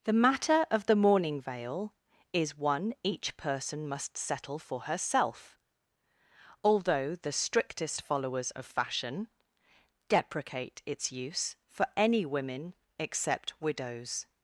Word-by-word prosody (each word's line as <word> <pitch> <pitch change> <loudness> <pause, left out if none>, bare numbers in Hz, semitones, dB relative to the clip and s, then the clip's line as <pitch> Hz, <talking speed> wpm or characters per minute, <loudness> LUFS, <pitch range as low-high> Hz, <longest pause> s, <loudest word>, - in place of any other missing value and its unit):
The 220 - +1
matter 270 +7 +6
of 220 -1 +2
the 220 - +8
mourning 195 -8 +5
veil 130 +11 -6 0.4
is 160 -4 +1
one 150 - 0
each 195 +2 -2
person 150 0 -3
must 140 0 -5
settle 140 0 -3
for 130 -5 -7
herself, 185 - 0 1.0
although 180 -8 +4
the 160 -4 -6
strictest 160 -3 0
followers 130 -3 -1
of 130 - -11
fashion 195 - -2 0.8
deprecate 130 -2 0
its 145 - -2
use 130 +5 -3
for - - 0
any 215 -2 +5
women 140 +4 -5 0.2
except 155 -1 -1
widows. 125 -6 -4
150 Hz, 115 wpm, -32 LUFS, 135-205 Hz, 1.0 s, the